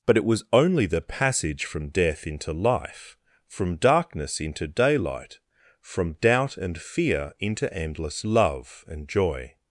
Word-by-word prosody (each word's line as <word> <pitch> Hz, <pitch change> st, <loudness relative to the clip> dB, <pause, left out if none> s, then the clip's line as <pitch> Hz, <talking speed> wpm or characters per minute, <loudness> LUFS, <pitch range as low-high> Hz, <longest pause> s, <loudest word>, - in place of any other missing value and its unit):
But -, -, +6 dB
it 110 Hz, -, +2 dB
was 110 Hz, -2 st, +2 dB
only 165 Hz, -, +6 dB
the 85 Hz, -2 st, -1 dB
passage 110 Hz, -, -1 dB
from 75 Hz, -1 st, -8 dB
death -, -, 0 dB
into 75 Hz, -2 st, -7 dB
life, -, -, -2 dB, 0.3 s
from 90 Hz, -3 st, -4 dB
darkness 80 Hz, -, +2 dB
into 75 Hz, +2 st, -6 dB
daylight, 115 Hz, -, 0 dB, 0.4 s
from 85 Hz, -4 st, -4 dB
doubt 125 Hz, +4 st, +4 dB
and 85 Hz, -3 st, -6 dB
fear 105 Hz, -, -2 dB
into 105 Hz, +2 st, -2 dB
endless 80 Hz, -1 st, -6 dB
love 110 Hz, -, +1 dB
and 75 Hz, -2 st, -12 dB
joy. 65 Hz, -3 st, -2 dB
85 Hz, 140 wpm, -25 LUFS, 75-115 Hz, 0.4 s, But